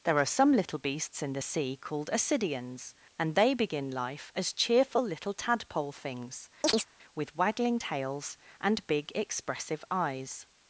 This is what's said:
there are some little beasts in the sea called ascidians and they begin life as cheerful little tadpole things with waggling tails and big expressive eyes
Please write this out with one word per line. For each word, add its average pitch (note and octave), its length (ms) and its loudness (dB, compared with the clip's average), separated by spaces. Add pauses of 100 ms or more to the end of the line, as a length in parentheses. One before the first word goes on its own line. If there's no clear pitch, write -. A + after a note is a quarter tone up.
there D#3 140 4
are C#3+ 200 2
some C#4 140 8
little F#3 280 2
beasts C#3 420 -4
in C#3 120 -2
the C3+ 100 -2
sea C3+ 340 -2
called D3+ 340 -6
ascidians C#3 840 -2 (240)
and D#3+ 180 0
they A#3 180 6
begin D#3 360 0
life C3 440 -6
as F#3 200 -4
cheerful B3+ 480 4
little G3+ 320 -4
tadpole - 580 -2
things B2 560 -10 (680)
with D3 200 -4
waggling A#3 440 2
tails C#3+ 600 -4 (220)
and G#3 260 0
big D3 300 -2
expressive - 760 -4
eyes C3+ 560 -4 (240)